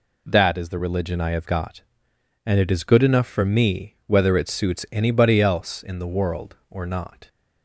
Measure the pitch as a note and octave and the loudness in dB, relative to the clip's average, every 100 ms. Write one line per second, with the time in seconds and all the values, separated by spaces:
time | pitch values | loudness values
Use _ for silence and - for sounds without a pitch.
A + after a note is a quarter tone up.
0 | _ _ - G#2 F#2+ F2 E2+ F2+ F2 F2+ | _ _ 0 2 2 0 -6 -6 -2 -4
1 | F2 F2 E2 E2 - E2+ - - _ _ | -2 -4 -2 -4 -2 -4 -4 -14 _ _
2 | _ _ _ _ - G2+ F#2 F2+ - A#2 | _ _ _ _ -2 0 2 -2 4 4
3 | C3+ B2+ B2 - G2 A2 A2+ F#2 - _ | 6 2 0 -2 0 2 0 -2 -10 _
4 | - G2+ F#2+ F2+ - - G2 F2 - G#2+ | 0 2 4 2 -2 -4 -4 -4 -8 -4
5 | A2+ A#2 A#2 G#2+ G#2 E2+ - - - F2+ | 0 2 4 4 2 0 -6 -14 -10 -8
6 | F2 F#2 F#2+ D#2+ - - _ F#2+ F2 F#2 | -6 -2 -2 -4 -12 -20 _ -10 -6 -6
7 | E2+ _ - _ _ _ | -8 _ -20 _ _ _